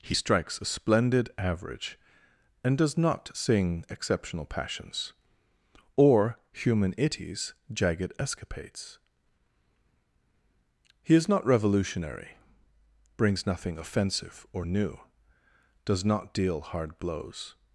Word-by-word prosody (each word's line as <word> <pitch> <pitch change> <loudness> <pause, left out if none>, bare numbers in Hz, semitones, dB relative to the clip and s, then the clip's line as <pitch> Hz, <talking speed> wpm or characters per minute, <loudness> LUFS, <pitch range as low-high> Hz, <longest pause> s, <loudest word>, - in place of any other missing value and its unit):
He - - -2
strikes - - +2
a - - -10
splendid 120 +2 +3
average, 90 -3 -5 0.6
and 130 +2 +3
does 155 -2 +2
not 165 -2 0
sing 90 - +1
exceptional - - -4
passions, - - -6 0.8
or 120 -5 +7
human 105 -7 +1
ity's 155 - -2 0.2
jagged - - -1
escapades. 470 - -8 2.0
He 160 - +5
is 165 0 +7
not 200 -2 +3
revolutionary, 100 - +1 0.8
brings 100 -4 +2
nothing 90 -3 -3
offensive 95 +4 -2
or 90 -2 -6
new, 95 +2 -2 0.8
does 95 -2 0
not 105 0 0
deal 95 -3 0
hard 80 -1 -8
blows. - - -8
105 Hz, 100 wpm, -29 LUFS, 90-125 Hz, 2.0 s, or